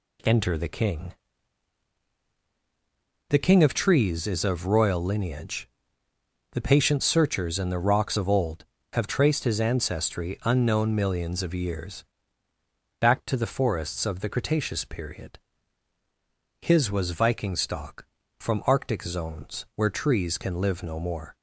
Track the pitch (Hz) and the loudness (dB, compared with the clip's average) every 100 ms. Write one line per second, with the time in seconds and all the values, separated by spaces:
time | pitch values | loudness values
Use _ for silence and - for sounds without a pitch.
0 | _ _ 107 117 92 80 82 - 110 82 | _ _ 2 2 2 -2 -2 -2 -2 -2
1 | 90 - _ _ _ _ _ _ _ _ | -8 -14 _ _ _ _ _ _ _ _
2 | _ _ _ _ _ _ _ _ _ _ | _ _ _ _ _ _ _ _ _ _
3 | _ _ _ 143 - 190 151 - - 165 | _ _ _ 2 6 6 6 4 4 4
4 | 101 82 95 87 101 87 90 110 107 90 | 4 0 -2 0 0 0 2 4 4 2
5 | 90 107 92 76 85 - - _ _ _ | 0 -2 -2 -6 -10 -12 -12 _ _ _
6 | _ _ _ _ _ 127 - 143 - 143 | _ _ _ _ _ -6 4 4 4 0
7 | - 165 156 - 87 87 92 90 92 104 | 2 2 0 0 -4 -2 -2 0 2 2
8 | 104 107 92 101 82 80 - _ _ - | 2 -2 2 2 0 -6 -16 _ _ -4
9 | 107 - 147 147 120 107 110 127 - 82 | -2 2 2 2 0 0 2 0 -2 -4
10 | - - 85 - 113 127 120 107 110 107 | -4 -4 -6 -4 0 2 2 2 2 0
11 | 98 90 85 90 92 90 90 80 95 - | 0 0 -2 -4 -4 -2 -4 -4 -10 -14
12 | _ _ _ _ _ _ _ _ _ _ | _ _ _ _ _ _ _ _ _ _
13 | 120 127 - 127 117 - 131 87 78 - | 2 2 -2 -4 -4 -2 0 0 -4 -6
14 | 110 92 107 123 - 156 - 92 - - | -6 -4 -4 -4 -2 -4 -2 -8 -8 -10
15 | 76 - - - _ _ _ _ _ _ | -10 -12 -16 -20 _ _ _ _ _ _
16 | _ _ _ _ _ _ - 165 107 98 | _ _ _ _ _ _ 2 4 4 0
17 | 90 85 117 120 101 90 - 82 73 - | -2 0 0 0 -4 -4 -4 -6 -8 -16
18 | - _ _ _ - 107 - 139 - 101 | -20 _ _ _ -4 -2 2 0 0 -6
19 | 87 87 80 78 - - - - 107 - | -4 -4 -6 -8 -12 -14 -14 -2 0 0
20 | 147 113 87 - 101 87 98 90 82 80 | 0 0 0 -4 -4 -2 -2 -2 -6 -4
21 | 87 82 80 _ | -4 -6 -10 _